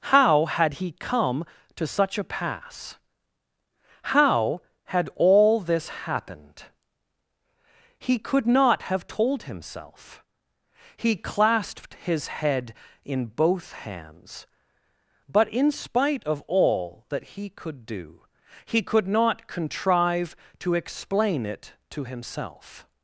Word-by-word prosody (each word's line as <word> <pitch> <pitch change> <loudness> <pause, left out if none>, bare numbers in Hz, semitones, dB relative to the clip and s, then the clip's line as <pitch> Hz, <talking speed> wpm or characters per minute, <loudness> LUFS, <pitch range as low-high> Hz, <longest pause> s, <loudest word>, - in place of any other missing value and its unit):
How 250 - +7
had 160 -2 +1
he 180 +1 -5
come 170 - -1 0.3
to 165 - -3
such 195 +6 0
a 205 - -1
pass? 485 - -7 1.1
How 225 - +4 0.2
had 180 -2 -1
all 210 +5 +7
this 165 -4 -1
happened? 75 0 -7 1.4
He 255 0 +1
could 270 +2 0
not 250 -1 +5
have 190 -1 -3
told 255 +5 -1
himself. - - -13 0.7
He 230 -1 +1
clasped 215 +3 0
his 165 -5 -3
head 130 -6 -2 0.3
in 130 -3 -3
both 165 - 0
hands, 85 -5 -13 0.8
but 215 +9 +4
in 265 +7 +3
spite 280 0 -1
of 150 -1 -2
all 105 - +1
that 140 - -4
he 200 0 -7
could 155 - -11
do, 85 -7 -10 0.4
he 225 0 +2
could 220 -3 +2
not 225 +3 +1
contrive 175 0 0 0.2
to 175 -1 -1
explain 180 - -1
it 105 0 -9 0.2
to 145 -3 -7
himself. 120 -1 -10
175 Hz, 115 wpm, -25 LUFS, 140-220 Hz, 1.4 s, How